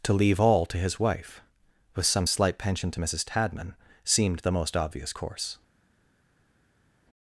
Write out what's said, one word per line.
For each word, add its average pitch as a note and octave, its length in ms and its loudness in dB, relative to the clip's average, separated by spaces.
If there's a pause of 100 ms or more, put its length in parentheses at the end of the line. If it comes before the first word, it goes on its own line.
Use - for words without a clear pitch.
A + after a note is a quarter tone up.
To G#2+ 100 2
leave G2+ 260 4
all A2 260 6
to - 120 -8
his F2+ 220 -2
wife, G#2 420 -4 (540)
with E2+ 120 -2
some F#2 180 2
slight F#2 340 2
pension F#2+ 340 -2
to - 100 -6
Missus E2+ 240 -4
Tadman, G#2+ 500 -4 (300)
seemed F#2+ 360 2
the F2+ 120 0
most E2+ 240 -2
obvious D#2 360 -4
course. - 480 -10 (1600)